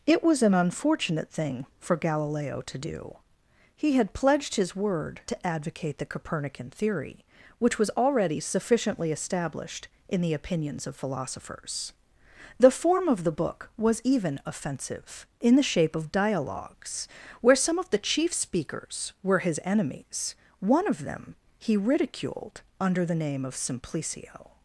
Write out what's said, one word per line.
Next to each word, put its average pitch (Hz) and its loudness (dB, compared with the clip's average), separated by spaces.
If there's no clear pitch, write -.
It 339 6
was 320 4
an 208 6
unfortunate 180 0
thing - -6
for - 0
Galileo 151 -4
to - -12
do. 131 -10
He 302 2
had 240 2
pledged 285 2
his 180 -2
word 160 -4
to - -8
advocate 160 -4
the 147 -6
Copernican - -8
theory, 208 -4
which 233 2
was 208 4
already 226 2
sufficiently 185 0
established - -4
in 180 0
the 170 0
opinions 151 -4
of 131 -8
philosophers. - -8
The 254 12
form 359 2
of 196 0
the 165 2
book - -4
was 220 0
even 202 0
offensive, - -10
in 240 6
the 285 8
shape - 2
of 160 -6
dialogues, 190 -4
where 262 10
some 330 0
of 359 -6
the 208 2
chief 320 0
speakers - -6
were 185 4
his 165 0
enemies. - -2
One 294 4
of 175 -2
them - -10
he 214 2
ridiculed - -2
under 180 2
the 170 0
name 143 -2
of 127 -8
Simplicio. - -8